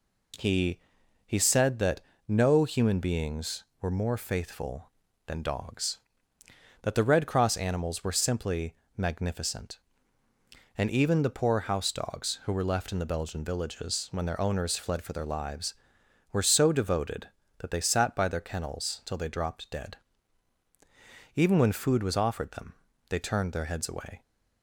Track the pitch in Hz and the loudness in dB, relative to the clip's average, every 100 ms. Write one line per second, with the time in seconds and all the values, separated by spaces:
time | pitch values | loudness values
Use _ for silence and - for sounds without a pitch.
0 | _ _ _ - 104 95 90 85 _ _ | _ _ _ -2 2 4 2 -2 _ _
1 | _ _ _ 101 - 131 131 120 95 - | _ _ _ 0 4 4 4 2 0 0
2 | _ _ - 107 123 151 151 - 113 95 | _ _ 0 4 6 6 4 2 4 4
3 | 90 85 78 76 80 - _ _ 92 92 | 2 0 -2 -4 -6 -8 _ _ -4 -2
4 | 110 120 - 92 85 - 67 64 - _ | -2 -4 -4 -4 -4 -8 -8 -8 -14 _
5 | _ _ - 80 76 69 - - - - | _ _ -8 -6 -4 -6 -8 -8 -8 -8
6 | _ _ _ _ - - - _ 107 113 | _ _ _ _ -20 -20 -20 _ -2 2
7 | 110 156 147 135 117 - 92 90 85 85 | 4 4 4 2 4 2 -2 0 -2 -4
8 | 95 - - 120 101 85 82 _ _ - | -2 0 0 0 0 -2 -4 _ _ -4
9 | 90 80 87 - 82 - - - _ _ | -4 -2 -4 -2 -6 -6 -12 -18 _ _
10 | _ _ _ _ _ - _ - 104 120 | _ _ _ _ _ -20 _ -2 0 4
11 | 147 165 139 - 120 110 - 98 - - | 4 4 2 2 2 2 2 -2 -2 -4
12 | 50 - - - - 95 92 92 - 95 | -6 -6 -6 -4 -2 0 0 -2 -2 -4
13 | 82 82 80 80 78 90 82 - 85 - | -2 -2 -2 -6 -4 -4 -4 -6 -6 -6
14 | - 92 87 82 98 98 87 - - 85 | -4 -4 -2 0 0 0 0 -2 -2 -4
15 | - 80 76 76 71 73 - - _ _ | -4 -8 -4 -4 -6 -6 -10 -10 _ _
16 | _ _ _ 101 - - 156 143 98 85 | _ _ _ 0 2 4 4 4 2 0
17 | 71 - - _ _ _ - 87 - 117 | 0 -8 -12 _ _ _ -6 -4 0 2
18 | 120 - 95 85 - 95 76 73 - - | 2 0 -2 -2 -6 -8 -6 -6 -8 -8
19 | - 85 82 87 80 - - 73 - - | -10 -6 -6 -4 -4 -6 -12 -10 -10 -16
20 | _ _ _ _ _ _ _ _ _ _ | _ _ _ _ _ _ _ _ _ _
21 | - - - - 175 190 117 - - 123 | -20 -20 -8 2 4 6 6 4 2 2
22 | 98 95 110 - 71 - 60 - _ _ | 2 2 0 0 -8 -8 -14 -18 _ _
23 | _ 87 - 104 92 82 80 82 - 50 | _ -4 0 0 0 -2 -4 -4 -6 -8
24 | - - _ _ _ _ | -10 -16 _ _ _ _